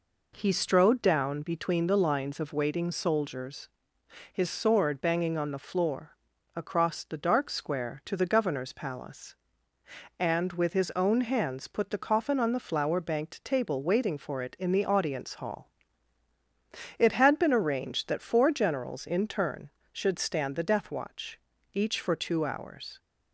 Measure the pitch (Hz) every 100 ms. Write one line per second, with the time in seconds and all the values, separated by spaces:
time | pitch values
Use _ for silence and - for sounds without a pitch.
0 | _ _ _ - 202 180 - 185 190 247
1 | 196 156 135 147 151 165 - 175 170 202
2 | 165 143 135 139 151 147 147 170 175 -
3 | 175 156 147 131 127 - - _ _ _
4 | _ - - - 180 - 220 220 151 139
5 | 170 170 170 160 147 139 - 180 170 139
6 | 156 _ _ _ _ - - 170 170 -
7 | - 151 170 226 294 - - 139 120 135
8 | - 180 180 214 202 139 127 - 143 127
9 | - - - _ _ _ _ _ - -
10 | - _ 175 165 180 175 170 190 180 185
11 | 190 233 226 254 151 131 - - 202 202
12 | - 220 - 277 233 247 - 156 147 175
13 | 165 156 156 - - 262 233 135 147 220
14 | 226 147 - 135 127 - 180 185 196 202
15 | 165 131 - - 120 - - _ _ _
16 | _ _ _ _ _ _ _ - - -
17 | 226 220 269 294 330 240 156 135 131 -
18 | - 156 - 233 277 294 196 139 127 135
19 | - 175 214 - 165 - 143 _ _ -
20 | 196 180 - 160 139 139 165 208 - 135
21 | - - - - _ _ _ 196 220 -
22 | - 165 - 165 147 - - - - -
23 | _ _ _